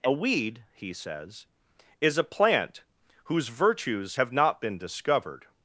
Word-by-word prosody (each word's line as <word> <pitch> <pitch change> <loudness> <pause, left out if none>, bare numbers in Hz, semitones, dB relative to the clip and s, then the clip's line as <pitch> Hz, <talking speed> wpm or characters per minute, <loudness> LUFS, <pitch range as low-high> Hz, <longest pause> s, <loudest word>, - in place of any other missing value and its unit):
A 130 - +3
weed, 120 - 0
he 95 -3 -10
says, 90 +4 -11 0.5
is 155 0 +3
a 165 - +4
plant 210 +7 +2 0.4
whose 160 -4 -1
virtues 115 - 0
have 130 +1 +1
not 145 +3 +3
been 105 -5 -5
discovered. 90 0 -2
125 Hz, 140 wpm, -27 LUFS, 100-155 Hz, 0.5 s, a